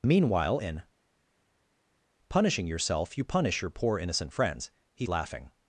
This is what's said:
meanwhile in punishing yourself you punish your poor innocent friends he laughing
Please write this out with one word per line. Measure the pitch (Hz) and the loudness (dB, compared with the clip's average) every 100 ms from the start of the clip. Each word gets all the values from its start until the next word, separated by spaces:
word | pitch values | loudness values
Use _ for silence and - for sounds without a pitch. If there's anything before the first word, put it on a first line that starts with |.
meanwhile | 123 185 143 92 78 139 | 6 4 6 2 2 0
in | 98 78 - _ _ _ _ _ _ _ _ _ _ _ _ _ _ | -2 -8 -12 _ _ _ _ _ _ _ _ _ _ _ _ _ _
punishing | 185 214 - 85 | 2 4 2 -2
yourself | 82 - 80 87 - | -2 0 -2 -2 -4
you | |
punish | - 185 135 - | -2 0 0 -2
your | 90 | -6
poor | - 117 104 | -2 -2 0
innocent | 87 - 73 | -2 -4 -4
friends | - 110 62 - _ _ | -2 -2 -2 -12 _ _
he | _ 110 | _ -4
laughing | 85 76 - 64 _ | -2 -4 -10 -14 _